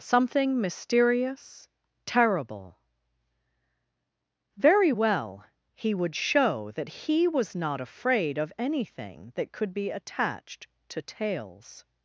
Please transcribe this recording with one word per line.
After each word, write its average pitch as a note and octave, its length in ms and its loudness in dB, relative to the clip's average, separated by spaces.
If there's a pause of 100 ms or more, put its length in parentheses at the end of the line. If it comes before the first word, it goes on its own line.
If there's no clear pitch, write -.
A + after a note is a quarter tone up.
Something C4 580 2
mysterious, A#3+ 1080 0 (400)
terrible. C3 720 0 (1800)
Very E4+ 340 6
well, F3+ 560 0 (300)
he G#3+ 200 -2
would F3 200 -2
show C#3+ 580 0
that - 340 -8
he D#4+ 200 2
was D4+ 300 -2
not D3+ 240 -2
afraid E3 560 -2
of D#3 220 -4
anything A#2+ 760 -6
that - 160 -4
could G3+ 200 -4
be G3+ 180 -6
attached - 760 -6 (220)
to - 100 -6
tails. A2+ 840 -8 (180)